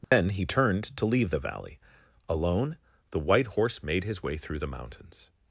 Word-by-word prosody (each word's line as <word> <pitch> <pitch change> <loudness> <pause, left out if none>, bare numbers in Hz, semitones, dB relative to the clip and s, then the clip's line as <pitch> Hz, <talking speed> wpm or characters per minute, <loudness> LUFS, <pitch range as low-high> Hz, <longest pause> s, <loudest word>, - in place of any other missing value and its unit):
Then 90 - +5
he 100 -2 -2
turned 120 0 +2
to - - +1
leave 120 -2 +3
the - - 0
valley. - - -8 0.5
Alone, 85 - 0 0.3
the - - -1
white 100 - +4
horse 110 +2 0
made 90 0 0
his 105 -2 -5
way 75 - -3
through 75 -1 -7
the 75 - -4
mountains. 65 -3 -13
95 Hz, 185 wpm, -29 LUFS, 80-115 Hz, 0.5 s, Then